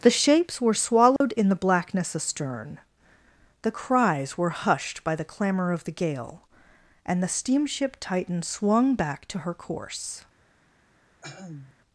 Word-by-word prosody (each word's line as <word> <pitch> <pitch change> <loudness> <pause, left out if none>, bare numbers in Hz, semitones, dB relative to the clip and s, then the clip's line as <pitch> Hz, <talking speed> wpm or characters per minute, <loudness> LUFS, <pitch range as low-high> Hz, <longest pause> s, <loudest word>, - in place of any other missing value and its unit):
The 240 - +9
shapes 295 +8 +4
were 230 -3 +3
swallowed 245 +6 +5
in 215 -4 +2
the 195 - +4
blackness 180 -1 0
astern; 135 -7 -5 0.8
the 225 - -1
cries 220 - +1
were 175 -1 -2
hushed - - -1
by 160 0 -1
the 160 -1 -5
clamor 190 -3 -2
of 165 - -5
the 175 - -8
gale, 155 -8 -6 0.6
and 180 +1 -1
the 185 - 0
steamship 275 - -1
Titan 180 -2 -4
swung 230 +9 +2
back 150 -6 -4
to 195 - -7
her 175 0 -6
course. - - -9
185 Hz, 135 wpm, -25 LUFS, 170-240 Hz, 0.8 s, The